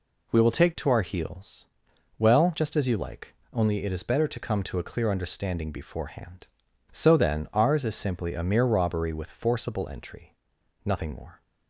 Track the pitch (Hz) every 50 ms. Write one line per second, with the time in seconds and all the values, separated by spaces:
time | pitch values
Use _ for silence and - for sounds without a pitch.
0 | _ _ _ _ _ _ - 113 113 117 - - 170 175 170 - - 143 127 117
1 | 92 - - 87 80 80 82 92 - - - - - _ _ _ _ _ _ _
2 | _ _ _ _ 110 110 120 139 165 180 156 - 156 - - 156 131 127 117 95
3 | 69 62 - - - - _ _ _ _ - 120 110 107 104 101 80 101 92 90
4 | - - 123 143 156 147 - - - - 110 101 95 - - 90 85 - - 120
5 | 117 107 101 92 87 - - - 101 92 90 82 80 78 73 69 - - - 85
6 | 76 - - - - 87 90 90 - _ _ _ _ _ _ _ _ _ - -
7 | - 160 165 151 110 76 76 76 78 - - 104 110 127 151 147 131 113 - -
8 | - 98 90 - 90 87 76 85 85 90 101 113 123 123 113 95 87 87 87 82
9 | 82 82 80 78 78 - - - - 117 123 117 - 120 107 101 87 - 69 -
10 | - - - - 78 _ _ _ _ _ _ _ _ _ _ _ _ 104 98 -
11 | 85 78 69 - - - - _ _ _ _ _ _